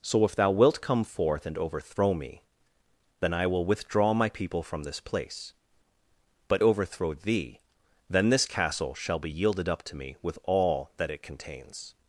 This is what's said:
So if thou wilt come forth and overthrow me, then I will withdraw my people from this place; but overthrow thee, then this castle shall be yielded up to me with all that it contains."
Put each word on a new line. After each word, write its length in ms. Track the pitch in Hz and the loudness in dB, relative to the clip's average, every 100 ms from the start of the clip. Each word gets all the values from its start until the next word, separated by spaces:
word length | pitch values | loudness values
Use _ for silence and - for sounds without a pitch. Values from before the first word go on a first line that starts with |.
So 240 | - 110 | 0 2
if 100 | 107 | 2
thou 160 | - 98 | 4 2
wilt 300 | 98 135 - | 6 6 6
come 220 | - 123 | -2 -2
forth 420 | 110 - 80 76 | -2 -2 0 0
and 120 | 85 82 | -4 -6
overthrow 560 | 82 76 - - 101 | -4 -6 -8 0 2
me, 280 | 87 65 64 _ _ _ _ _ _ _ _ | 2 -6 -14 _ _ _ _ _ _ _ _
then 140 | 87 | -2
I 140 | 87 90 | 2 2
will 180 | 90 | 2
withdraw 480 | 87 104 - 104 104 | 0 -2 0 2 4
my 160 | 110 110 | 4 0
people 340 | - 92 85 | -2 -4 -4
from 200 | 80 80 | -4 -8
this 160 | 71 - | -8 -10
place; 540 | - 98 67 - - _ _ _ _ _ _ _ _ _ _ | -6 -6 -6 -12 -16 _ _ _ _ _ _ _ _ _ _
but 140 | 98 | 4
overthrow 520 | 113 101 92 - 82 | 4 4 -2 -4 -4
thee, 480 | 76 101 113 65 - _ _ _ _ _ | -4 -2 -2 -4 -14 _ _ _ _ _
then 200 | 92 107 | 2 4
this 180 | 131 - | 4 2
castle 480 | - 82 - 69 | -2 -2 -2 -6
shall 240 | 69 - 80 | -6 -4 -4
be 120 | 82 | -4
yielded 400 | 78 104 92 87 | 0 0 0 -2
up 140 | 82 | -4
to 120 | - 71 | -6 -12
me 200 | 67 69 | -12 -8
with 180 | 87 - | -8 -6
all 480 | - 95 90 71 67 - | 0 2 2 0 -6 -6
that 140 | 80 | -6
it 100 | 76 | -6
contains." 720 | - 71 - 67 - - - _ | -12 -14 -14 -14 -14 -16 -18 _